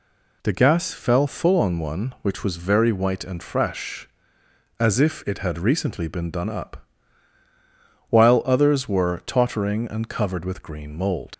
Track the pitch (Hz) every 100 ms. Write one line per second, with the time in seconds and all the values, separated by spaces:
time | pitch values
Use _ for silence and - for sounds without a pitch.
0 | _ _ _ _ - 92 127 170 - -
1 | - 123 143 - 170 185 101 85 78 80
2 | 123 - 101 - 101 85 87 104 117 95
3 | 95 95 - 87 - 127 104 - - -
4 | - _ _ _ _ _ _ _ 117 104
5 | 151 - - 98 95 80 95 160 120 -
6 | 82 87 85 85 95 107 - - - _
7 | _ _ _ _ _ _ _ _ _ _
8 | _ 113 117 123 135 131 147 143 131 98
9 | 90 87 - 127 123 110 101 107 120 110
10 | 110 - 101 92 90 92 - 76 76 78
11 | 95 82 -